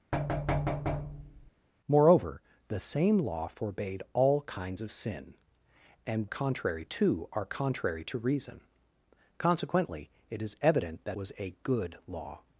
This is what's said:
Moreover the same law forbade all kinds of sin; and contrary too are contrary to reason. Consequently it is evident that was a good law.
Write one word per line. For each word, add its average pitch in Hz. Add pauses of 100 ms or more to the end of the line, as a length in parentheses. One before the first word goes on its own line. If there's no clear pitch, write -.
(1900)
Moreover 143 (260)
the 104
same 190
law 82
forbade 98
all 139
kinds 95
of 110
sin; 73 (720)
and 110
contrary 98
too 113
are 104
contrary 95
to -
reason. 123 (800)
Consequently 170 (180)
it 107
is 107
evident 110
that 101
was 98
a 95
good 104
law. 73 (180)